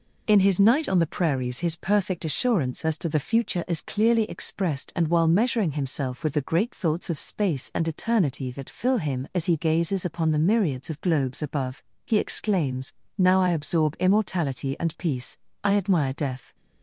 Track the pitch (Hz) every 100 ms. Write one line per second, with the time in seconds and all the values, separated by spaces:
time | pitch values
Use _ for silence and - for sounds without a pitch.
0 | _ _ - 208 196 185 202 285 302 185
1 | 165 - 170 135 123 123 170 - - 208
2 | - - 156 - 254 208 127 - 160 156
3 | 165 147 - 226 226 196 - 170 - -
4 | 226 226 214 - - - 185 139 - -
5 | 160 170 165 175 247 240 175 143 135 -
6 | 131 127 156 147 - 165 240 - 170 165
7 | - 160 - - 208 139 - 170 165 -
8 | - 233 151 - 127 131 135 - 254 254
9 | 151 131 131 180 170 160 160 160 170 196
10 | 170 - 160 151 165 233 175 131 - 151
11 | 180 156 131 123 147 147 127 131 _ _
12 | - 214 - - - 190 139 127 135 -
13 | - - 180 190 180 165 - 170 156 -
14 | 185 208 208 185 143 135 135 139 165 -
15 | 170 127 - - - - - 202 196 175
16 | 135 135 139 127 - _ _ _